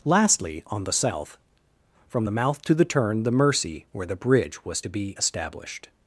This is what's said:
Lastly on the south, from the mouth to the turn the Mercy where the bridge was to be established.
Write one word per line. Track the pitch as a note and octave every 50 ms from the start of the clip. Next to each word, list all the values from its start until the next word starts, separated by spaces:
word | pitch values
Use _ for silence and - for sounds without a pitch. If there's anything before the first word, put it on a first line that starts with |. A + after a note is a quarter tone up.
| _
Lastly | D3 E3+ G3+ A3 G3+ - - F#2+ E2 D#2 E2 -
on | - G#2+ G#2 F#2+
the | F#2 -
south, | - - B2 F2+ D2+ D2+ - - _ _ _ _ _ _ _ _ _ _ _ _ _ _
from | _ - B2
the | A2 G2+
mouth | G#2 A#2 B2 C3+ C#3+ -
to | - - D#3+
the | D#3 E3+
turn | - - D3 A#2 G#2 G#2+ A2 A2+
the | A#2+
Mercy | A#2+ B2+ C#3+ D3 C#3 - - F2+ D#2 C#2+ _ _
where | - G2 F#2
the | E2+ G2
bridge | F2 - B2 C3+ B2 F2+ D2+ - - _
was | F2+ E2 -
to | - G2+
be | F2+ G#2 G2+ G2 F#2 -
established. | - - - F2 D#2+ - - - - - - - - _ _ _ _